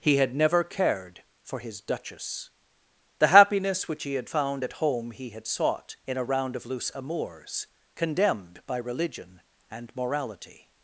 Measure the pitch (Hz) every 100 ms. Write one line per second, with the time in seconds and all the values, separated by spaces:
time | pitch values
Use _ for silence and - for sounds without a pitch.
0 | 156 139 131 135 156 175 170 - 175 98
1 | 92 90 _ _ - 127 117 104 - 123
2 | - 87 - - - _ _ _ _ _
3 | _ _ 139 190 202 202 196 180 - 147
4 | 139 135 123 160 139 139 127 - 147 120
5 | 117 117 127 107 - - 156 110 - -
6 | - 131 123 135 131 123 117 127 - 139
7 | 135 170 107 80 - - - _ _ -
8 | 165 156 196 113 87 87 - 127 120 127
9 | 170 113 90 92 _ _ _ 117 120 123
10 | 123 147 127 98 90 85 _ _